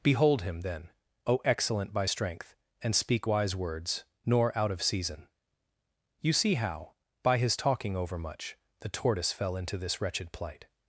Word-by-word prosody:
"Behold 145 -1 +6
him 85 -2 -6
then, 85 -2 -7 0.3
O 125 +2 +3
excellent 100 -3 +2
by 100 -2 0
strength! 90 -3 -2 0.3
And 115 -3 +1
speak 115 0 +3
wise 105 -3 +1
words, 85 -1 -3 0.2
nor 120 -1 +3
out 105 -2 +1
of 90 - -7
season. 90 -4 -1 0.9
You 160 +1 +2
see 210 +3 +5
how, 95 - -4 0.3
by 125 0 +5
his 120 -2 +3
talking 120 -9 0
overmuch, 90 -3 -6 0.2
The - - -7
tortoise - - +1
fell 95 -2 -3
into 95 +2 -4
this 90 -1 -3
wretched 85 -3 -4
plight!" - - -10
100 Hz, 160 wpm, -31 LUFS, 90-120 Hz, 0.9 s, Behold